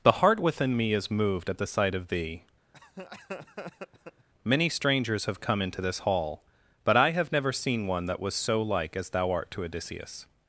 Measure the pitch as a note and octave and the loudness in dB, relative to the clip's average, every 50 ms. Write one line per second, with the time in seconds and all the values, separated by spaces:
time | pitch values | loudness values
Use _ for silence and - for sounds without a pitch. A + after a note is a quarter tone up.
0 | _ A2+ A2 - - G3 A3+ G#3+ E3+ E3 - - C#3+ C3 B2 A#2 A#2 A2 G#2+ G#2 | _ 6 6 8 4 4 4 4 0 0 0 2 0 0 2 2 2 2 2 0
1 | F#2+ - G#2+ G#2 G#2+ G2+ F#2+ F2+ - - F#2 - G2+ - - A2 G2+ G2 F#2 F#2 | 0 -2 0 2 2 2 0 0 -2 -4 -4 -4 -4 -2 2 2 2 2 2 -2
2 | F2+ - F#2 F2 - D#2+ D#2+ D#2+ - _ _ _ _ _ _ - - - _ F#3+ | -4 -2 -2 -2 -2 -4 -8 -10 -14 _ _ _ _ _ _ -20 -20 -20 _ -16
3 | F#3 - - - - _ G3 - - - - G#3+ F3+ E3+ _ _ F#3+ _ _ _ | -16 -16 -16 -20 -14 _ -14 -14 -14 -16 -16 -14 -14 -14 _ _ -20 _ _ _
4 | _ E3+ _ _ _ _ _ _ _ G#2+ B2+ D3+ E3+ D#3+ - - - C#3 C3+ C3+ | _ -20 _ _ _ _ _ _ _ 2 2 2 2 0 0 0 2 2 2 2
5 | A#2+ A2+ A2 G2+ - - G2 - - - A2 G2+ G2 F#2 - - F#2 F#2 F#2 - | 2 0 -2 -2 -2 -4 -4 -4 0 0 0 2 0 -2 -4 -2 -4 -4 -4 -2
6 | - G#2 F#2+ F2+ D#2+ D2+ D2 - _ _ _ _ _ _ _ _ _ - G#2+ A#2+ | 0 0 0 0 0 -4 -6 -10 _ _ _ _ _ _ _ _ _ 4 4 6
7 | C3+ D#3+ E3 F3+ E3 - D#3+ D3 C3+ C3+ B2 - - C#3 B2 A2+ G#2 F#2+ F#2 F2 | 4 4 2 -2 -2 0 0 0 0 0 -4 -2 -2 0 0 0 0 0 -2 -2
8 | F2 F2 F#2 - F#2 G2 - - - - A2+ A2 A2 G#2+ G2+ F2+ D#2+ D#2+ - F#2+ | 0 -2 -4 -2 -2 -4 -4 -2 0 0 0 0 2 0 0 -2 -2 -2 -6 -8
9 | F2+ - - F#2 F#2 F#2 F2+ E2+ - - - - F2 E2 E2 E2+ - - F2 F2 | -8 -2 -2 0 0 2 0 -2 -4 -6 -8 -6 -6 -6 -6 -8 -8 -8 -10 -12
10 | E2 - - - - _ _ _ _ | -12 -14 -16 -18 -18 _ _ _ _